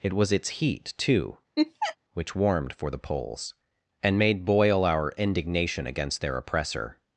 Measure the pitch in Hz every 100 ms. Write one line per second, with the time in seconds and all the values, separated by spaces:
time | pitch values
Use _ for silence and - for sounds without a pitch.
0 | 98 95 101 98 - - 160 - - -
1 | - 113 57 - _ - 311 _ 831 -
2 | _ 87 82 92 101 87 67 - 73 69
3 | - 71 55 55 - _ _ _ _ _
4 | 101 98 107 101 90 104 104 95 92 80
5 | 76 - 104 90 82 87 85 - 65 69
6 | 73 - 73 64 - 80 73 64 55 -
7 | _